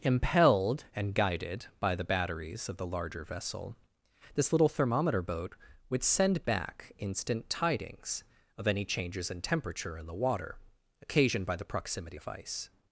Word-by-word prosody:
Impelled 130 - +5
and 100 -1 -2
guided 100 -5 0
by 100 -2 +2
the 90 - -4
batteries 85 -3 -2
of - - -7
the 90 - -5
larger 85 -3 -5
vessel, - - -7 0.6
this 145 -2 +2
little 160 -1 +7
thermometer 145 - +2
boat 85 0 -5 0.4
would 130 0 0
send 190 -3 +5
back 100 -10 -2
instant 105 +4 -3
tidings 170 -3 -1 0.3
of - - -5
any 100 -1 +3
changes 90 -2 -3
in 90 -2 -8
temperature 85 - -2
in 80 - -12
the 85 - -10
water 125 +5 -1 0.5
occasioned 125 -10 +4
by - - -1
the - - -9
proximity - - -5
of - - -14
ice. - - -6
100 Hz, 155 wpm, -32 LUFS, 90-135 Hz, 0.6 s, little